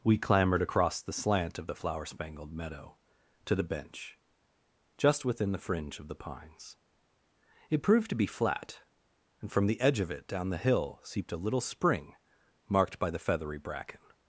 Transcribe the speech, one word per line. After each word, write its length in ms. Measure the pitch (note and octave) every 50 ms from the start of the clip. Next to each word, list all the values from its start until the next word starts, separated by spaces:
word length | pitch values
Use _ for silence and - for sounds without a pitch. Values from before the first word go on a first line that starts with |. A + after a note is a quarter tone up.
| _
We 140 | A2+ A2
clambered 440 | G#2+ - - G#2 G2 F#2+ F#2 F#2 F2
across 400 | F2+ - - G2 F2+ E2 - -
the 120 | - - -
slant 460 | - - G#2 G#2 F#2+ F2 E2+ - -
of 80 | D#2+
the 100 | - D#2
flower 300 | - - E2+ E2 D#2+ D2+
spangled 480 | - - - D#2+ D#2+ D#2 D2 D2+ D2+ D#2+
meadow 440 | D#2+ E2 D#2 D2 C#2+ C#2 C#2 - _ _ _ _ _ _ _ _ _ _
to 80 | - G2+
the 100 | F#2 F#2
bench, 540 | E2 D#2+ D2 C#2 - - - - - - _ _ _ _ _ _ _ _ _ _ _ _ _ _ _ _
just 280 | _ - C#3+ D3 - -
within 260 | B2 A#2 - G#2 G2
the 60 | G2
fringe 420 | F#2 - - F#2 E2 D2+ D2 - -
of 80 | D#2
the 80 | D2+ D#2
pines. 640 | - - F2 C2+ - D2+ D#2 D#2 - - - - _ _ _ _ _ _ _ _ _ _ _ _ _ _ _ _ _ _ _
It 140 | D#3 C#3+ -
proved 260 | F#3+ G#3+ A#3 A3 -
to 60 | D3
be 100 | A2+ G#2+
flat, 540 | - - - A#2+ G2+ - - - - - - _ _ _ _ _ _ _ _ _ _ _ _
and 100 | - G2+
from 140 | - - G2+
the 140 | G2+ A2 -
edge 180 | B2+ C#3 C#3 G#2+
of 100 | F#2 E2
it 160 | D#2+ C#2+ -
down 240 | - - F#2 F2+ F#2+
the 80 | F#2
hill 420 | E2 - B2+ B2 F#2 D2+ - - - -
seeped 280 | - - G#2 F2+ -
a 60 | F2
little 240 | E2 F2+ G#2+ B2 B2+
spring 520 | - - - _ - F3 B2+ D#2 C#2+ C#2 - _ _ _ _ _ _ _ _ _ _
marked 300 | _ G2 F#2+ F#2 - -
by 120 | - F#2+ F2
the 100 | E2 E2+
feathery 380 | - - F2+ E2 D#2+ D2+ D2+
bracken. 420 | D2 - - C#2+ - - - - - _ _ - _ _